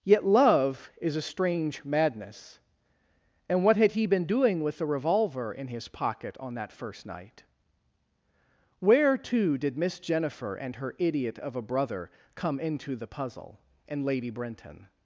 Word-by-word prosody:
Yet 205 +2 +6
love 195 - +5
is 165 -3 -2
a 155 - -1
strange 170 -5 -2
madness. 140 -9 -2 0.9
And 180 0 +2
what 220 +1 +7
had 215 -2 +6
he 220 +1 0
been 195 -4 +2
doing 210 - +3
with 150 0 -2
the 165 - -2
revolver 150 - 0
in 135 0 -9
his 120 -2 -8
pocket - - -5
on 130 -2 -9
that 105 -3 -7
first - - -12
night? - - -14 1.4
'Where, 265 +8 +7
too, 205 - 0
did 140 -1 -2
Miss 180 +2 -2
Jennifer 160 -4 -3
and 125 -3 -8
her 130 -1 -7
idiot 145 -10 -1
of 140 -3 -8
a 125 - -3
brother 120 -6 -3 0.2
come 155 -6 -3
into 150 -4 -4
the 115 -2 -10
puzzle, 130 -4 -10 0.3
and 145 -1 -4
Lady 130 -3 -2
Brenton? 120 0 -11
150 Hz, 160 wpm, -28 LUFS, 130-185 Hz, 1.4 s, what